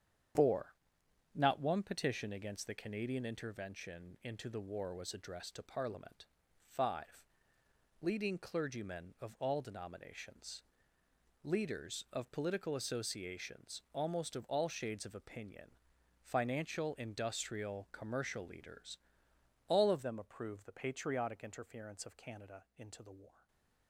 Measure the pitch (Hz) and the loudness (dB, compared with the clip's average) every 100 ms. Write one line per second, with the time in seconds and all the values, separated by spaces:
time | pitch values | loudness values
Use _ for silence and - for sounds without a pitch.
0 | _ _ _ - 139 92 - - _ _ | _ _ _ 8 8 8 0 -16 _ _
1 | _ _ _ 151 139 - 143 185 196 185 | _ _ _ 6 6 6 4 2 0 0
2 | 147 113 107 101 104 98 - 104 110 104 | 2 0 -2 -4 -4 -4 -6 -6 -4 -2
3 | 120 131 117 113 113 101 98 98 - 85 | 0 0 -2 -4 -6 -4 -6 -6 -8 -8
4 | 87 95 120 110 127 110 95 104 95 90 | -10 -10 -8 -6 -4 -4 -2 0 0 -2
5 | 92 101 - 87 - - - 139 127 98 | -4 -6 -6 -6 -6 -10 -6 -2 -2 -2
6 | - - - _ _ _ - - 123 82 | -10 -16 -20 _ _ _ -8 4 4 4
7 | - - - _ _ _ _ _ _ _ | -6 -16 -20 _ _ _ _ _ _ _
8 | 160 214 202 180 - 170 147 123 98 90 | 0 2 2 0 0 0 0 -2 -2 -4
9 | 87 - 113 - 131 147 123 95 87 90 | -6 -10 -10 0 2 2 0 -6 -6 -8
10 | - - - - - - _ _ _ _ | -10 -10 -12 -12 -10 -10 _ _ _ _
11 | _ _ _ _ 143 190 196 90 76 - | _ _ _ _ 2 2 2 -2 -4 -6
12 | - - 123 - 156 190 165 139 - 123 | -2 -4 -2 0 2 2 0 0 0 0
13 | 110 110 90 90 - - - - _ 139 | 0 -2 -4 -4 -6 -8 -10 -12 _ 0
14 | 156 170 156 131 - 139 165 - 117 107 | 2 2 0 -4 0 2 2 2 -2 -2
15 | 104 101 - - 104 - - - _ _ | -4 -8 -8 -10 -8 -12 -16 -20 _ _
16 | _ _ - 127 120 139 160 - 156 143 | _ _ 2 4 6 2 0 0 0 0
17 | 117 107 117 - - 107 104 101 101 - | -4 0 0 0 -2 -2 -2 -2 -6 -8
18 | 107 123 131 117 90 87 85 82 - - | -2 0 0 -2 -6 -10 -12 -14 -12 -14
19 | _ _ _ _ _ _ - 180 208 170 | _ _ _ _ _ _ 4 8 8 6
20 | 127 110 101 - 113 101 - - 131 131 | 2 -2 -8 -4 -4 -4 -10 -4 -4 -2
21 | 156 131 117 110 107 113 117 117 107 101 | 0 2 2 -2 -8 -8 -10 -8 -8 -8
22 | 113 - - 107 101 98 - - 107 - | -10 -10 -10 -10 -10 -14 -16 -14 -12 -12
23 | 104 95 98 - _ _ _ _ | -14 -14 -18 -20 _ _ _ _